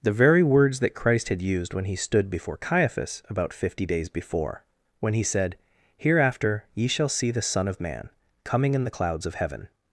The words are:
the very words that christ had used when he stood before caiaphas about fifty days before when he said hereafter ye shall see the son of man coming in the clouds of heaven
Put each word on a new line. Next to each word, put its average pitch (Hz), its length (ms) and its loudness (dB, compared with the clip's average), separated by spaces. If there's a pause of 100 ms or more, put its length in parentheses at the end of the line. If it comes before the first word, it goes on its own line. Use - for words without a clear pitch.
the 107 80 2
very 139 300 6
words 139 380 4
that 123 160 0
christ 117 340 0
had 92 120 -2
used 90 320 -2
when 95 120 -4
he 95 100 -6
stood 98 340 0
before 85 280 -6
caiaphas - 720 -2
about 92 240 -2
fifty - 320 -4
days 82 240 -2
before - 540 -6 (360)
when 110 140 -2
he 110 100 0
said 95 340 -2 (380)
hereafter 131 800 2
ye 117 140 -2
shall 143 220 0
see 123 200 -2
the 120 120 -2
son 95 260 -2
of 92 120 -6
man 71 300 -8 (340)
coming 139 300 0
in 131 100 0
the 117 80 -4
clouds 85 380 -2
of 82 80 -4
heaven 65 340 -6 (240)